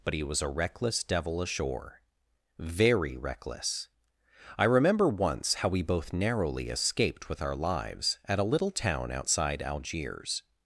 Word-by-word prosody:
But -, -, -2 dB
he 75 Hz, -2 st, -2 dB
was 75 Hz, 0 st, 0 dB
a -, -, -1 dB
reckless 70 Hz, -, -1 dB
devil 85 Hz, +1 st, -2 dB
ashore 65 Hz, -7 st, -4 dB, 0.6 s
very 85 Hz, -, +3 dB
reckless. 65 Hz, 0 st, -4 dB, 0.7 s
I 100 Hz, -, +5 dB
remember 165 Hz, -, +6 dB
once 95 Hz, -, +1 dB
how -, -, 0 dB
we 95 Hz, 0 st, 0 dB
both 85 Hz, -1 st, -2 dB
narrowly 90 Hz, -, -1 dB
escaped 60 Hz, -, +1 dB
with -, -, -7 dB
our 70 Hz, 0 st, -2 dB
lives 85 Hz, +6 st, -1 dB
at 100 Hz, 0 st, 0 dB
a -, -, +4 dB
little 160 Hz, -, +1 dB
town 65 Hz, -, -1 dB
outside 70 Hz, +2 st, +1 dB
Algiers. 70 Hz, -1 st, -5 dB
85 Hz, 145 wpm, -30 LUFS, 70-100 Hz, 0.7 s, remember